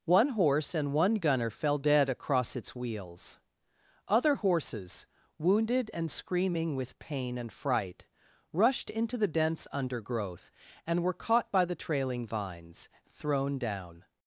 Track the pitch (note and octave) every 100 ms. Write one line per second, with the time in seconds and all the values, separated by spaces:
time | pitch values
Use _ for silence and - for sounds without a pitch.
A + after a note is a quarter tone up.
0 | - F3+ C#4 A3 D#3+ C#3+ D3 E3 C#3+ C#3+
1 | F#3+ A3 D#3 C3 A#2 - D3+ D3 D3 D3
2 | C3+ B2+ - C3+ B2 B2+ - B2 B2 G#2+
3 | F2+ F2 - - _ _ _ _ _ _
4 | - G#3+ D4+ C#4 G3 E3+ - A2 F2+ -
5 | - _ _ _ D#3 G#3 A3 B3+ A3 E3+
6 | E3 - - F3+ F#3 E3+ E3 C3+ B2+ _
7 | - C#3+ B2+ B2 A#2+ - C#3+ A#2+ F#2+ -
8 | - _ _ _ _ D#3+ A3+ B3+ - A3
9 | A3+ A#3 G#3 D#3 D#3+ E3 - C#3+ B2+ B2
10 | G#2 A#2 G2+ F2 - _ - - - E3+
11 | F3 F3 - A#3 - F#3+ F3 F3 - C#3+
12 | C3 B2 A2+ A2 G2 E2+ E2 E2+ - _
13 | _ - D3+ C#3 C#3 C#3 A#2 G2 F2 E2+
14 | _ _